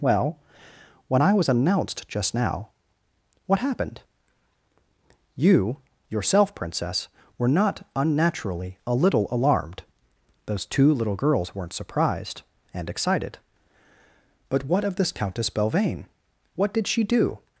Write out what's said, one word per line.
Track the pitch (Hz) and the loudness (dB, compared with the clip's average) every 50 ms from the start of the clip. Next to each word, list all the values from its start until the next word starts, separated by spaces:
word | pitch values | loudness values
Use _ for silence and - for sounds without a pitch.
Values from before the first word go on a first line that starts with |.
"Well, | 143 131 110 95 110 151 165 _ _ _ - - - - - - - - _ _ _ | 4 4 2 4 2 -2 -4 _ _ _ -20 -20 -20 -20 -20 -20 -20 -20 _ _ _
when | _ 131 127 | _ 2 4
I | 143 180 208 | 6 6 4
was | 208 160 | 4 4
announced | - 123 120 131 165 202 175 - - - - - | 4 4 4 4 2 2 0 -2 -4 -6 -12 -12
just | _ - 107 - - - | _ -6 -4 -4 -2 -2
now, | 120 120 101 - - 110 _ _ _ _ _ _ _ _ _ _ _ _ _ _ _ _ | 0 0 0 -2 -4 -8 _ _ _ _ _ _ _ _ _ _ _ _ _ _ _ _
what | - 190 190 | 0 0 0
happened? | 233 285 247 - 85 - 110 - _ _ _ _ _ _ _ _ _ _ _ _ _ _ _ _ _ _ _ _ _ _ _ _ _ _ _ | 0 -4 -2 -2 -4 -6 -6 -16 _ _ _ _ _ _ _ _ _ _ _ _ _ _ _ _ _ _ _ _ _ _ _ _ _ _ _
You, | 123 139 190 196 123 92 104 135 - _ _ _ _ _ _ | 2 4 6 6 6 4 0 -4 -6 _ _ _ _ _ _
yourself, | 110 107 95 - - 202 208 190 - | -6 -4 -2 2 4 4 2 2 0
Princess, | - - - - - - 90 90 - - - _ _ _ _ _ | -8 -8 -6 -6 -6 -6 -4 -4 -6 -8 -10 _ _ _ _ _
were | - 123 | -2 0
not | 123 143 180 208 202 - - - _ _ | 2 2 2 0 0 -2 -6 -16 _ _
unnaturally | 131 143 160 147 147 165 170 - - - 101 90 85 90 92 95 _ _ | -2 0 0 2 2 2 0 0 -2 -6 -6 -6 -6 -6 -10 -12 _ _
a | 123 123 | -2 0
little | 123 156 196 160 117 101 - | 2 2 4 4 2 0 0
alarmed; | 123 117 127 143 135 85 78 82 82 - - _ _ _ _ _ _ _ _ _ _ _ _ | -2 0 2 2 2 2 0 -6 -14 -16 -18 _ _ _ _ _ _ _ _ _ _ _ _
those | - 107 98 - | -6 -6 -6 -6
two | _ - - 135 147 | _ 2 4 4 4
little | 151 120 113 107 98 | 4 2 0 -2 -2
girls | 98 135 151 147 101 90 - - | 0 0 0 2 0 0 -4 -6
weren't | 98 90 85 - | -10 -10 -8 -10
surprised | - - - - 147 160 135 90 87 95 - - - - _ _ _ _ _ - | -12 -12 -6 -2 0 0 0 0 -4 -6 -10 -14 -16 -18 _ _ _ _ _ -8
and | 92 85 - | -6 -6 -6
excited; | - - - 180 190 143 - 104 - - _ _ _ _ _ _ _ _ _ _ _ _ _ _ _ _ _ _ _ _ _ _ | -6 -4 -2 0 0 0 -2 -6 -10 -16 _ _ _ _ _ _ _ _ _ _ _ _ _ _ _ _ _ _ _ _ _ _
but | 131 135 139 | -2 -2 0
what | 131 170 202 208 | 0 -2 0 0
of | 202 180 | -2 -2
this | - 185 - | -2 -4 -4
Countess | - - 107 95 - - 113 - | -2 -4 -4 -4 -2 -4 -6 -4
Belvane? | - 107 104 110 131 185 220 160 95 - - _ _ _ _ _ _ _ _ _ _ | -2 -2 0 0 2 0 0 0 -4 -6 -10 _ _ _ _ _ _ _ _ _ _
What | - 196 202 - | -2 -2 0 0
did | 220 214 | -2 -2
she | - - 233 220 | 0 -2 -2 0
do?" | - 233 240 175 - - - _ _ _ _ | 2 2 2 2 0 -2 -8 _ _ _ _